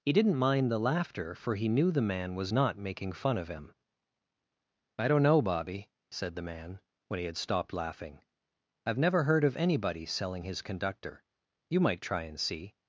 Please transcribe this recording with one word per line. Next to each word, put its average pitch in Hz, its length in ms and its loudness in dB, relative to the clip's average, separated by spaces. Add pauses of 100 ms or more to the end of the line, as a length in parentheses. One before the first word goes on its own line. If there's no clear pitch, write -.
He 143 120 0
didn't 208 220 4
mind 131 360 4
the 113 80 0
laughter 113 560 -2
for 117 200 -2
he 110 140 0
knew 147 220 4
the 151 100 2
man 92 320 -2
was 95 180 -4
not 120 280 2
making 95 340 -6
fun 127 240 -2
of 85 120 -4
him. 76 260 -10 (1200)
"I 113 100 0
don't 147 140 6
know, 147 200 6
Bobby," 92 480 -2 (200)
said 87 260 -6
the 85 120 -6
man 85 320 -10 (280)
when 95 120 -4
he 87 60 -4
had 82 100 -6
stopped - 380 -2
laughing. 82 500 -8 (600)
"I've 113 120 0
never 165 260 2
heard 156 200 4
of 135 140 2
anybody 101 480 0
selling 92 380 -6
his 92 180 -6
conductor. 95 600 -6 (460)
You 185 140 2
might 98 180 2
try 87 220 -4
and 78 180 -10
see." 87 360 -6 (120)